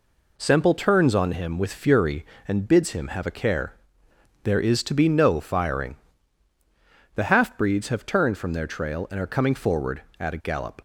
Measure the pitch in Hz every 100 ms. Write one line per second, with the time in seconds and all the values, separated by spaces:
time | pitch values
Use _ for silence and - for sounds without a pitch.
0 | _ _ _ _ - 147 175 165 - 196
1 | 151 101 90 85 85 82 95 - 143 131
2 | 80 73 - - - 101 98 170 165 90
3 | 69 98 87 - 120 82 69 - _ _
4 | _ _ _ _ - 101 113 117 - 143
5 | 160 156 143 80 - 92 85 67 65 67
6 | _ _ _ _ _ _ _ _ _ _
7 | _ - - 214 240 - 104 101 - 120
8 | - 196 143 101 90 82 78 - 78 78
9 | 101 98 90 - 131 135 113 80 65 67
10 | - _ 82 80 - 76 60 -